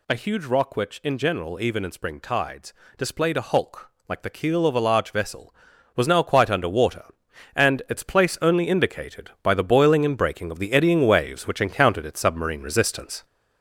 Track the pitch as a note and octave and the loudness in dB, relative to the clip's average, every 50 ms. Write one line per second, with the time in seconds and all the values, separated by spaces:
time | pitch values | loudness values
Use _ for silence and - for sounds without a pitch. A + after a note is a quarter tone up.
0 | _ - C3+ A#2 - G#3 G#3+ G#3+ D#3 B2+ A#2+ C3+ C3+ _ - - G2+ - - - | _ -4 -6 -4 -2 -4 -4 -4 -2 0 0 0 0 _ -2 -4 -4 -4 -8 -8
1 | - D3+ C#3 B2 C#3 E3 E3+ G#2+ D#2+ D#2+ F2 E2 A2 A#2+ G#2+ G#2+ F#2+ F2 - - | -4 -4 -4 -2 -2 -2 -2 -4 -6 -8 -6 -4 -4 -4 -2 -2 -6 -6 -8 -8
2 | - F2 D2+ C#2+ - - B2 A2 E2+ - C2+ C#2+ - - _ _ _ - _ - | -10 -10 -10 -10 -8 -4 -4 -4 -4 -6 -10 -18 -20 -20 _ _ _ -20 _ -8
3 | C3 - - - D#3 E3 D#3 C3+ A2+ - - B2+ - _ - - - _ _ _ | -8 -8 -4 -4 -4 -2 -2 -4 -4 0 -2 -2 -2 _ -16 -20 -20 _ _ _
4 | _ - F2+ - - G2+ - - - D#3 E3 E3+ E3 D#3 B2+ B2 A2+ A2 A2+ A2 | _ -10 -10 -8 -8 -14 -10 -4 -4 -2 0 2 0 2 2 2 2 2 2 2
5 | G#2 - - G#2 G2+ - - - - - _ _ _ _ _ _ _ _ _ - | 0 0 -4 -4 -4 -4 -8 -16 -20 -20 _ _ _ _ _ _ _ _ _ -2
6 | B2 D3 F3 F3 D#3 - - C3+ A#2 G2+ G#2 F#2 E2 F2 F#2 B2 B2 G2+ - - | 0 2 2 2 2 4 4 4 4 4 0 -2 -2 -2 0 2 2 0 0 -6
7 | - - _ _ _ _ _ - - _ _ - C#3 C#3 C3+ - - - A#2+ - | -20 -20 _ _ _ _ _ -20 -20 _ _ 2 2 2 2 -2 -4 -8 -8 -10
8 | - - - F#3+ F#3+ - - - E3 E3 F3 F3 F3 D#3+ F#3+ F#3 B2+ - - - | -8 0 2 2 2 2 0 0 0 2 2 2 0 0 0 0 0 0 -2 -10
9 | C#2 B1+ - - - - - _ _ G2 G2 F#2+ F#2 F2+ A#2 C3+ C#3+ D3+ D#3 D3+ | -14 -12 -14 -18 -20 -20 -20 _ _ 2 2 2 2 4 4 6 6 6 4 4
10 | D3 D3 C#3+ G#2+ F#2+ D2+ C#2+ - F#2 E2+ E2 E2 G2 G2+ B2 C#3 D#3 E3+ E3+ E3 | 2 0 0 0 -2 -2 -2 -6 -10 -10 -6 -8 -4 0 2 2 4 4 4 4
11 | C#3 A2 G2+ F2 C#2+ C2 C2+ - - - - - G#2+ F#2+ - - C#3+ A#2+ G2 E2+ | 6 6 6 4 4 -2 -10 -10 -8 -8 -4 -4 -4 -4 2 2 2 2 2 0
12 | D2+ D#2 - - - F#2+ E2 E2 E2 D#2+ D#2+ C#2+ C2 D2 D#2 A2+ A2 - - - | -8 -10 -10 -2 -2 -2 -2 0 -6 -6 -6 -6 -10 -2 0 0 0 0 -4 -8
13 | - - - - _ _ _ _ _ _ _ _ | -14 -14 -16 -16 _ _ _ _ _ _ _ _